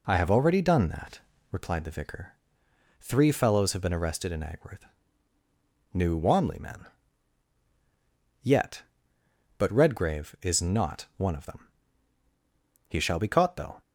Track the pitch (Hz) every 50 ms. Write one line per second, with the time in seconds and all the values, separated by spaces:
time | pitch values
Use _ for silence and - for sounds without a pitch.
0 | _ - 95 87 85 82 101 120 139 170 175 196 170 180 175 135 95 76 - -
1 | - - - - _ _ _ _ _ _ - 92 - - 87 82 80 80 - 76
2 | 73 - - - 87 - _ _ _ _ _ _ _ _ _ _ _ _ _ _
3 | - - 117 123 151 151 143 - 131 113 104 104 101 95 - 95 90 90 87 82
4 | 85 80 80 - - 92 85 78 78 76 80 - - - 98 - - _ _ _
5 | _ _ _ _ _ _ _ _ _ _ _ _ _ _ _ _ _ _ - 92
6 | 90 85 82 80 78 98 156 196 156 85 - - - - - - - - _ _
7 | _ _ _ _ _ _ _ _ _ _ _ _ _ _ _ _ _ _ _ _
8 | _ _ _ _ _ _ _ _ _ 120 139 127 - - - - - _ _ _
9 | _ _ _ _ _ _ _ _ _ _ _ _ 101 92 101 127 151 165 117 -
10 | 90 80 78 76 73 - - _ - 90 82 - 87 87 95 113 98 71 - -
11 | - _ _ - 95 98 80 71 - - - - - _ _ _ _ _ _ _
12 | _ _ _ _ _ _ _ _ _ _ _ _ _ _ _ _ _ _ - 82
13 | - - 87 82 107 107 - 165 180 180 - - - - - - _ _